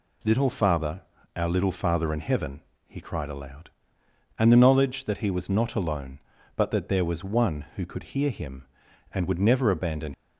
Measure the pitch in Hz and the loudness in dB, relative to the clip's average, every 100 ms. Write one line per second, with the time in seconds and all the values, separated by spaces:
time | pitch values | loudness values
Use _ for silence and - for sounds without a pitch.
0 | _ _ 107 113 139 - 101 85 76 90 | _ _ 0 2 2 2 2 2 0 -6
1 | _ _ _ 87 85 90 95 - 92 85 | _ _ _ -4 0 2 2 0 0 2
2 | 80 78 73 131 76 69 _ _ _ 90 | 0 -2 -2 -2 -2 -8 _ _ _ -14
3 | - 85 73 71 67 69 - _ _ _ | -8 -6 -6 -8 -10 -14 -20 _ _ _
4 | _ _ _ - 113 120 123 135 135 - | _ _ _ 2 6 8 8 6 2 -2
5 | - 101 104 90 87 98 117 110 85 73 | -6 -4 -2 -2 0 -2 0 -2 -2 -4
6 | 67 69 _ _ _ - 104 104 85 95 | -8 -16 _ _ _ -2 0 0 0 0
7 | 85 82 98 113 113 76 - - 87 - | 0 -2 -2 0 0 -2 -8 -8 -8 -8
8 | - 135 143 - 71 67 - _ _ _ | -8 -4 -4 -4 -8 -10 -18 _ _ _
9 | _ 101 87 90 104 127 123 85 85 78 | _ -4 -2 2 2 4 2 2 -2 -2
10 | 76 76 _ | -6 -10 _